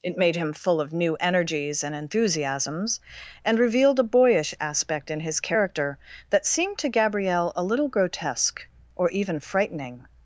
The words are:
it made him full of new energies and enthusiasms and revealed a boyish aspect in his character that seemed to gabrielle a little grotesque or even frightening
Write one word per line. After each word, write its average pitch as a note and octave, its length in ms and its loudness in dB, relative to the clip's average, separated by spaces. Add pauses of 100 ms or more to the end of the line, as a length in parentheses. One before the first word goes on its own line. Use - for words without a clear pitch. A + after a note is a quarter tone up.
it F3 140 -4
made F3 180 4
him D#3+ 180 -2
full E3 280 0
of D3 120 -4
new E3 260 0
energies E3 640 0
and D3 100 -4
enthusiasms D3+ 1040 -2 (460)
and A3+ 140 2
revealed B3+ 400 4
a C4 40 2
boyish A#3 560 4
aspect D3+ 520 -4
in D#3 80 -4
his D#3 200 -4
character D#3+ 600 0 (320)
that G3 140 2
seemed G4 340 -2
to D4 100 -2
gabrielle G3 680 2
a F3+ 80 -2
little B3 240 0
grotesque - 800 -2 (300)
or F3 160 0
even F#3+ 280 -2
frightening C#3 680 -4 (180)